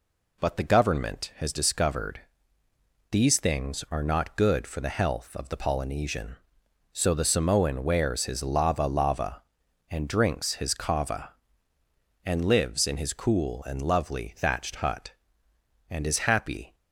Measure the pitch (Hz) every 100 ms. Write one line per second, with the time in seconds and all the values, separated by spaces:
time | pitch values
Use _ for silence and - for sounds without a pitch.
0 | _ _ _ _ 85 - 78 104 107 76
1 | 55 50 - - 78 - 64 - 78 65
2 | 50 - _ _ _ _ _ _ _ _
3 | _ 101 131 - 90 71 67 69 - 78
4 | 73 78 - - 104 73 69 - 69 -
5 | 90 60 - - 69 - - 67 67 71
6 | 73 60 53 - _ _ _ _ _ -
7 | 92 78 80 87 80 101 82 65 69 85
8 | 73 60 - 65 67 73 80 76 71 71
9 | 71 71 50 - _ _ _ _ _ 82
10 | 73 101 110 - - - 73 - - 78
11 | 73 55 - _ _ _ _ _ _ _
12 | _ _ 92 85 87 117 64 - - 69
13 | 73 - - 104 71 62 65 67 73 90
14 | 78 67 55 - 76 64 - - 69 -
15 | - _ _ _ _ _ _ _ _ 82
16 | 76 - - 110 - 55 - _ _